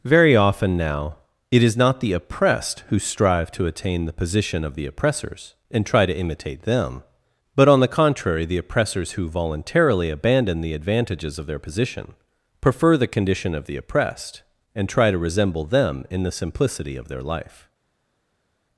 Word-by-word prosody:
Very 155 +1 +7
often 100 -2 +3
now 75 -2 -4 0.3
it 125 - +7
is 120 -1 +4
not 130 +1 +4
the 115 -7 -1
oppressed 90 0 0
who - - 0
strive 90 -6 +1
to 95 - -3
attain 85 +1 -4
the 80 - -8
position 90 0 -2
of 75 -3 -7
the - - -7
oppressors, - - -4
and 110 -3 -1
try 95 - +4
to 90 - -3
imitate 85 -5 -7
them, 65 0 -2 0.5
but 135 0 +7
on 140 -2 +8
the 125 - +6
contrary 125 - +1
the 90 +2 -3
oppressors 95 -1 -2
who 90 -5 -5
voluntarily 85 - +1
abandon 90 - +1
the 80 -1 -5
advantages 85 -3 -3
of 80 -2 -10
their - - -7
position, - - -5 0.5
prefer 160 +6 +4
the - - +1
condition 95 -4 -2
of 75 -3 -8
the - - -8
oppressed, - - -3 0.3
and 100 -3 -3
try 110 0 +4
to 90 - -1
resemble 85 -1 -1
them 65 -3 0
in 90 0 -3
the 90 - -4
simplicity 70 -2 -4
of 65 - -14
their 65 -2 -9
life. 70 - -9
90 Hz, 170 wpm, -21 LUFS, 80-115 Hz, 0.5 s, on